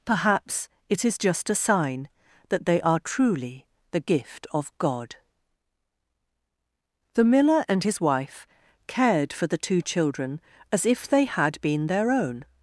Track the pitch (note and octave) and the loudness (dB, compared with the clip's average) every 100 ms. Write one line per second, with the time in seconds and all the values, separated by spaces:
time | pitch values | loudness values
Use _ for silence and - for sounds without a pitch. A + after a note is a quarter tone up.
0 | - G3+ G#3+ G3+ - - - _ _ F3 | 0 0 2 0 -2 -10 -10 _ _ 0
1 | A#3+ - G3 E3+ - G#3 - G3 C#3+ C3 | 0 0 0 0 -2 -2 2 2 2 -4
2 | C#3 _ _ _ _ F#3 - E3+ E3 D#3+ | -12 _ _ _ _ -2 0 2 2 0
3 | - - B3+ D#3+ B2 C3 _ _ _ F3 | -2 0 2 2 -4 -12 _ _ _ -4
4 | C#3+ D#3 - - - D3+ C#3 _ D#3+ B2 | 0 0 0 -18 -6 -6 -6 _ -2 -2
5 | A#2+ - _ _ _ _ _ _ _ _ | -8 -18 _ _ _ _ _ _ _ _
6 | _ _ _ _ _ _ _ _ _ _ | _ _ _ _ _ _ _ _ _ _
7 | _ - A3+ C4 D4 D#4+ - F#3+ G3 - | _ 2 4 6 4 2 2 0 0 0
8 | D#3 C3 C3+ - - _ _ _ - - | 0 0 -4 -14 -20 _ _ _ -8 0
9 | B3+ E3+ C#3+ - E3 E3 - F3+ - F3+ | 2 2 0 -4 -4 -4 0 -2 0 -2
10 | D3+ C#3 C3 D3 _ _ _ G3 A3 B3 | -2 -2 -8 -8 _ _ _ -2 0 0
11 | - C#4+ C4+ - D3+ - D3+ D3+ D#3 F#3+ | 0 0 0 0 -2 0 -2 -2 -2 -2
12 | A3+ C4 D3 A#2+ C3+ _ | 0 0 -2 -6 -16 _